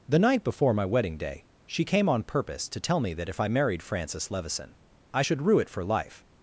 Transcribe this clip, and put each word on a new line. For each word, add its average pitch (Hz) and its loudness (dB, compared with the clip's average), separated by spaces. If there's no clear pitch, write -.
The 147 4
night 240 4
before 127 2
my 104 2
wedding 95 0
day, 73 -8
she - -2
came 196 2
on 117 2
purpose - -4
to - -8
tell 170 0
me 101 -2
that 85 -6
if 92 -8
I 107 0
married 113 0
Francis 85 -6
Levison 85 -6
I 135 0
should 139 0
rue 180 4
it - 0
for 95 -6
life. 95 -4